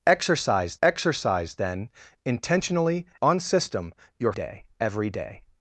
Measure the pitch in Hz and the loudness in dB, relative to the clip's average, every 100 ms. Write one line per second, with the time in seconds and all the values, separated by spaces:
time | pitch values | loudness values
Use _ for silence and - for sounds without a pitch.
0 | - 185 - 160 - 98 87 - 175 175 | 4 2 2 0 2 0 0 2 2 2
1 | 175 143 120 92 85 - 95 92 107 - | -2 0 0 0 -2 -4 -4 -4 -10 -14
2 | - _ 135 120 - 180 - 175 165 175 | -20 _ -4 -4 0 0 2 0 0 -2
3 | 175 _ 139 175 180 185 - 101 85 - | -6 _ 2 2 2 0 0 -6 -8 -14
4 | - _ 117 101 69 - - _ 110 104 | -20 _ -2 -2 -8 -12 -20 _ -2 -2
5 | 107 90 73 - _ _ | -4 -4 -10 -14 _ _